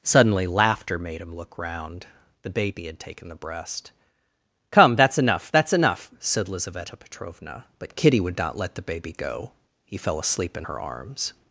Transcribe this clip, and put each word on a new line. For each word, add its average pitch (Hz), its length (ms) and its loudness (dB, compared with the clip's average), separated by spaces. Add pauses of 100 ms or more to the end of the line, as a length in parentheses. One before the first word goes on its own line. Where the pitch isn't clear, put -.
Suddenly 107 440 6
laughter 101 500 2
made 82 240 -8
him 85 140 -12
look 85 220 -14
round. 85 500 -10 (340)
The - 80 -8
baby 98 380 -4
had 82 120 -14
taken 85 300 -16
the 80 60 -14
breast. - 560 -10 (800)
"Come, 147 240 8
that's 135 220 4
enough, 123 340 2
that's 156 220 2
enough!" 160 360 2 (100)
said - 280 -2
Lizaveta 90 500 -8
Petrovna, - 680 -14 (120)
but - 180 -14
Kitty 131 240 6
would 90 180 -2
not 82 200 -4
let 92 200 -6
the - 60 -8
baby 82 300 -8
go. - 400 -8 (320)
He 98 140 -12
fell 78 220 -2
asleep - 360 -4
in 82 100 -8
her 71 160 -8
arms. 67 540 -8 (180)